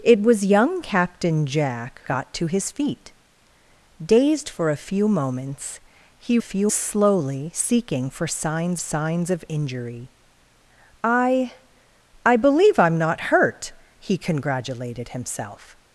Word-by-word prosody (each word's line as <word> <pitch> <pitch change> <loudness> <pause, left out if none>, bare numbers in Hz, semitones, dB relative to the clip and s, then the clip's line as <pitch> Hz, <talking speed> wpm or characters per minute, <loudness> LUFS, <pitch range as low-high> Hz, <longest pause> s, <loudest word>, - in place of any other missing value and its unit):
It 235 -3 +7
was 230 -3 +5
young 220 - +4
Captain 180 - 0
Jack 130 -4 -3
got 125 +1 -4
to 170 - -3
his 195 +3 -1
feet. 290 -1 -5 0.9
Dazed 275 - +4
for 165 -2 -2
a 150 - 0
few 200 +8 -2
moments, 135 -7 -3 0.4
he 240 -2 +1
few 210 -2 -1
slowly 170 -11 +1
seeking 160 - 0
for 165 +5 -5
signs 165 +2 -2
signs 165 +2 -3
of 180 -3 -2
injury. 125 -5 -7 0.9
"I 250 +2 +2 0.7
I 240 +1 +7
believe 305 - +5
I'm 165 -1 +5
not 165 0 0
hurt," 335 +4 +2 0.3
he 195 -5 -3
congratulated 130 -6 -5
himself. 125 -1 -10
170 Hz, 120 wpm, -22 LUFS, 140-225 Hz, 0.9 s, It